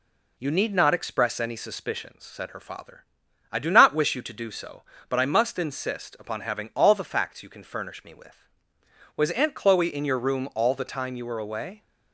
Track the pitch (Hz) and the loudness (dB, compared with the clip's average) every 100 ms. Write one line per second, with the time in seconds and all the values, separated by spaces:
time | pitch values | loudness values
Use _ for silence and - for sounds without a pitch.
0 | _ _ _ _ 135 165 220 190 151 175 | _ _ _ _ -2 2 2 4 4 4
1 | - - 120 - 117 117 113 - - 107 | -2 0 2 2 -4 -4 -8 -6 -4 -6
2 | - - - - 92 92 - 92 - 92 | -8 -18 -18 -10 -10 -10 -12 -12 -12 -20
3 | _ _ _ _ _ 117 147 202 254 147 | _ _ _ _ _ -4 4 8 8 6
4 | 147 131 - 110 117 - 85 - _ - | 0 0 -8 -8 -8 -8 -12 -14 _ -20
5 | - 120 131 175 233 - 160 - 131 92 | -4 0 2 2 2 -2 -4 -4 -6 -6
6 | - - - 110 110 104 107 - 170 196 | -10 -18 -8 -6 -4 -6 -6 4 6 6
7 | 175 131 90 - 95 - - 113 95 - | 0 -2 -2 -6 -16 -16 -10 -8 -8 -12
8 | - 80 - - _ _ _ _ _ _ | -16 -18 -20 -20 _ _ _ _ _ _
9 | - - 151 180 294 - 202 185 175 143 | -14 -2 -2 2 -2 2 4 4 2 -2
10 | 147 131 127 131 131 110 120 135 131 135 | -2 0 0 -2 -4 0 0 0 -4 -4
11 | 127 127 120 113 107 107 147 214 _ _ | -6 -6 -6 -6 -4 -6 -6 -12 _ _
12 | _ | _